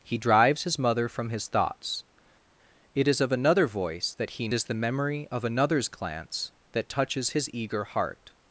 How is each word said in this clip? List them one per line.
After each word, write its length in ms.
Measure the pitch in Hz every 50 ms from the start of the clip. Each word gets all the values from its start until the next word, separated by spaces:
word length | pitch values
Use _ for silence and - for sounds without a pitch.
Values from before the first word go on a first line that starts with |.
| _
He 140 | - 120
drives 460 | 113 - 120 107 110 117 131 147 - -
his 160 | 175 - -
mother 280 | 131 120 117 120 120
from 220 | 117 - - 117 113
his 180 | 117 104 -
thoughts. 560 | - - 107 92 - - _ - - - - - _ _ _ _ _ _ _ _ _ _ _ _ _ _ _ _ _ _
It 140 | 139 135 143
is 120 | 139 -
of 120 | 139 123
another 340 | 131 123 127 147 180 202 175
voice 480 | 123 104 101 92 80 80 87 - - -
that 160 | - 113 -
he 180 | - - 117 110 120
is 100 | 117 -
the 180 | - 110 110
memory 460 | 113 117 131 135 143 143 147 147 147
of 160 | - - 123 113
another's 460 | 117 117 123 139 147 165 143 120 -
glance 640 | - - 92 85 78 80 82 - - - - - _ _ _ _
that 160 | - 117 110
touches 440 | _ - 139 135 - - 135 120 -
his 180 | - 151 139 -
eager 320 | - 120 110 104 - 104 104
heart. 480 | - - 110 92 73 - _ _ - _ _ _ _